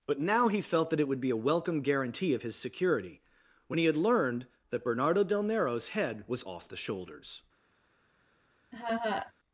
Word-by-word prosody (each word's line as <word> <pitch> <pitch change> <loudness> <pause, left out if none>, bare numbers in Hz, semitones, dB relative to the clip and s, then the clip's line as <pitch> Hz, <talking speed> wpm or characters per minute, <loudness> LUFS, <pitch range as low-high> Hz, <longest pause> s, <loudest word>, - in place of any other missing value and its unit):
But 145 - 0
now 220 +10 +4
he 210 -2 +1
felt 165 -2 +1
that 160 -1 0
it 150 - +3
would 135 -2 -2
be 130 - 0
a 120 - +1
welcome 160 +6 +1
guarantee 135 +4 +1
of - - -2
his 115 -2 -2
security 125 - 0 0.5
when 165 - -1
he 165 - +4
had 160 -1 +4
learned 130 - +2 0.2
that - - -4
Bernardo 145 +12 +3
del 205 +1 0
Nero's 210 - 0
head 115 - -2
was 125 +1 -2
off 90 -7 -11
the - - -13
shoulders. 90 -2 -5
150 Hz, 170 wpm, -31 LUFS, 125-185 Hz, 0.5 s, now